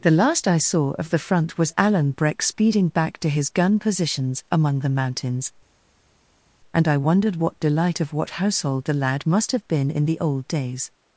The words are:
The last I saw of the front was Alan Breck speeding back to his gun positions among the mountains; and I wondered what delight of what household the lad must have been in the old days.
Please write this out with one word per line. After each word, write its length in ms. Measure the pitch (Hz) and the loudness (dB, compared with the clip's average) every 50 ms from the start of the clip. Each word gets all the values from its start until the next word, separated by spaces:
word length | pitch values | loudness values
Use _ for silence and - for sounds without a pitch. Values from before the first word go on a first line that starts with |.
| - | 6
The 60 | 170 | 6
last 380 | 160 160 214 277 339 - - | 6 6 4 2 2 0 0
I 100 | 202 175 | 2 2
saw 360 | 160 - - - 165 143 131 - | 2 0 0 0 0 0 0 -2
of 180 | - 165 - | -4 -4 -2
the 80 | - 156 | -2 -2
front 400 | - - 190 175 160 160 - - | 0 0 0 0 0 -2 -2 -2
was 160 | 165 156 - | -2 0 0
Alan 320 | - 196 208 208 175 147 143 | 0 2 2 2 2 2 0
Breck 320 | 135 - 156 151 - - | 0 0 -2 -2 0 -2
speeding 460 | - - - - 214 226 208 208 185 | -4 -4 0 2 2 2 4 2 2
back 320 | 160 - 165 160 175 - - | 2 2 0 -2 -2 -4 -4
to 100 | - 156 | -4 -2
his 220 | 143 147 143 - | 0 0 -2 -2
gun 260 | _ - 175 190 208 | _ 0 2 2 2
positions 640 | 208 - 220 196 190 180 - - - 131 131 127 - - _ | 2 0 -2 -2 0 -2 -2 -2 -4 -4 -4 -4 -6 -4 _
among 280 | - 165 156 147 139 135 | 0 2 2 2 0 0
the 100 | 131 139 | -2 -2
mountains; 640 | 135 135 131 127 127 - - 127 123 127 131 - _ - _ _ _ _ _ _ _ _ _ _ _ _ _ _ _ _ _ _ _ _ - - - | -2 0 -2 -2 -4 -6 -6 -4 -4 -4 -6 -8 _ -16 _ _ _ _ _ _ _ _ _ _ _ _ _ _ _ _ _ _ _ _ -20 -2 0
and 140 | 170 156 160 | 2 2 4
I 100 | 147 143 | 2 2
wondered 380 | 139 156 175 196 202 220 180 | 2 2 2 2 2 0 0
what 240 | 165 165 156 - _ | 0 -2 -2 -2 _
delight 400 | - 151 147 160 170 180 165 - | 0 0 2 2 0 0 0 -2
of 120 | 165 143 | -4 -4
what 300 | 151 147 160 - - - | -2 -6 -6 -6 -4 -2
household 440 | 185 208 196 - - 143 135 131 131 | -2 -2 -2 -2 -2 -2 -2 -2 -2
the 80 | - 151 | -2 -2
lad 300 | 143 135 131 131 139 - | 0 0 -2 -2 -2 0
must 280 | 156 170 208 - - | 0 0 0 0 0
have 140 | - 226 _ - | -4 -4 _ -2
been 240 | 170 143 135 139 | -2 0 0 0
in 140 | 156 151 147 | 0 0 0
the 120 | 151 160 - | 0 0 -2
old 300 | - 156 139 135 131 - | -2 -2 -2 -4 -4 -4
days. 420 | - 151 131 123 127 127 - - _ _ _ _ _ | -4 -4 -4 -4 -6 -8 -10 -12 _ _ _ _ _